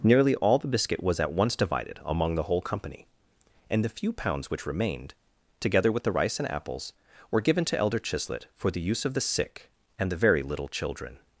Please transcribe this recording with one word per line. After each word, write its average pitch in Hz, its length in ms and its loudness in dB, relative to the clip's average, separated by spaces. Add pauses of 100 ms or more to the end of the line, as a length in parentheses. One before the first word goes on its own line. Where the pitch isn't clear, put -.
Nearly 131 320 6
all 110 220 4
the 143 100 -4
biscuit 117 360 -2
was 87 160 2
at 78 140 -2
once 101 220 2
divided 71 500 -2
among 82 300 0
the 80 80 0
whole 90 180 0
company, - 460 -8 (640)
and 107 160 2
the 113 40 -2
few 208 220 -4
pounds 78 380 -4
which - 160 -4
remained, 73 480 -4 (460)
together 98 320 4
with 110 120 -2
the 107 80 0
rice 80 280 0
and - 100 -4
apples, 67 440 -8 (360)
were 110 120 2
given 107 240 2
to - 120 -2
Elder 107 220 0
Chislett - 480 -6 (100)
for 95 140 0
the 90 100 -4
use 95 240 -2
of 135 80 0
the 135 80 -2
sick - 480 -4 (300)
and 95 120 0
the 87 60 -4
very 90 240 6
little 69 260 -4
children. 69 500 -8 (240)